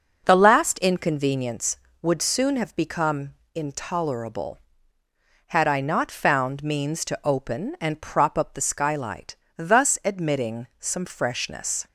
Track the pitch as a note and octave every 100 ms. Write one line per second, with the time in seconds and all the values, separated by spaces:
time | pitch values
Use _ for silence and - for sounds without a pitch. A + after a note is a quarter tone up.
0 | _ _ - F#3 G#3 B3+ E4 - F#3 F3+
1 | F3 D3+ C#3+ C3+ B2 A2+ - - _ _
2 | E3 E3+ - - C4+ C4+ G3+ - D#3+ -
3 | D#3 D3 C#3+ - _ E3 D3+ - - F3
4 | D#3+ A#2+ A2+ G#2+ D2 - _ _ _ _
5 | _ _ _ _ _ E3+ D3+ C#3 C#3 F#3+
6 | D4 - F3 C#3 C3 C#3 D3+ D3 C#3+ D#3+
7 | - - D3 C3 - A#2+ A3 F4 D#3 D#3
8 | - - D3 - D3 - - - C#3+ D3+
9 | A#2 F#2 - - _ - E3 A#3 - -
10 | G3 F#3+ D#3+ C#3 A#2 A2+ B2+ _ - F3+
11 | F3+ - B2 B2+ - - - - -